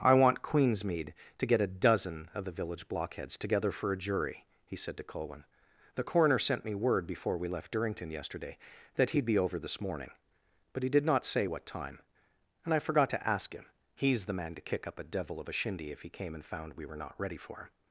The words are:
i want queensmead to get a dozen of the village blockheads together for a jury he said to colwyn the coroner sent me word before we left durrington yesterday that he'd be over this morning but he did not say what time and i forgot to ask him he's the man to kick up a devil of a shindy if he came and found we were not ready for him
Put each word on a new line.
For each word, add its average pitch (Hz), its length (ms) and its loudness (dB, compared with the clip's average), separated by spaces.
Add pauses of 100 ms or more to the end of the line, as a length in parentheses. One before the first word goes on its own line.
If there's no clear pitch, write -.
i 131 120 10
want 131 260 6
queensmead 98 720 0 (240)
to - 80 0
get 113 160 4
a 101 60 2
dozen 92 680 2
of 98 120 -6
the 92 60 -4
village 85 360 -6
blockheads 82 500 -4
together 104 340 0
for 101 200 -2
a 95 60 0
jury 92 500 -2 (180)
he - 100 -8
said - 220 -8
to 78 60 -10
colwyn 73 420 -8 (480)
the 127 100 -4
coroner 151 360 6
sent - 260 0
me 110 80 -2
word 101 320 2
before 90 320 -2
we 87 100 -2
left 87 220 -4
durrington 110 400 -2
yesterday 76 480 -8 (380)
that 131 160 4
he'd 143 140 2
be 110 120 4
over 90 220 2
this 80 200 -6
morning 78 300 -6 (640)
but 131 80 -2
he 127 80 0
did 143 160 4
not 143 200 2
say 110 200 2
what 85 240 -4
time 71 320 -8 (680)
and 165 80 0
i 156 60 4
forgot 147 320 2
to - 200 -2
ask - 260 -2
him - 100 -14 (300)
he's 127 320 2
the 98 100 -4
man 82 160 -6
to 78 80 -12
kick - 240 -4
up - 140 -10
a 80 140 -10
devil 85 260 -4
of 73 100 -10
a 76 40 -8
shindy 85 380 -4
if 71 120 -12
he 85 80 -12
came 82 240 -8
and 78 100 -12
found 78 300 -10
we 78 100 -10
were 73 100 -12
not 76 240 -10
ready 92 180 -6
for - 240 -12
him - 80 -16 (220)